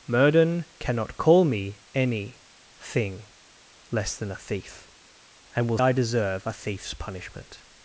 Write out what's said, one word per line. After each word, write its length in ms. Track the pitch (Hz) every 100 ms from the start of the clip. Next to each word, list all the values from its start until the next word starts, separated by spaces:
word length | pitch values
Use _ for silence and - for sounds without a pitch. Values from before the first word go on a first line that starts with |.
| -
Murden 580 | 120 143 160 165 170 156 -
cannot 380 | - 117 110 -
call 280 | 156 180
me 340 | 170 107 98 101 -
any 480 | 139 127 113 101 - - - - -
thing 500 | - 139 101 95 107 - - - - - -
less 240 | 117 104 -
than 140 | 104
a 40 |
thief, 560 | 92 - 101 - - - - - - - - -
and 140 | - 120
will 80 | 117
I 140 | 127
deserve 520 | 127 113 120 101 95
a 80 | 117
thief's 420 | - - 101 -
punishment. 720 | - - 92 - - - - - -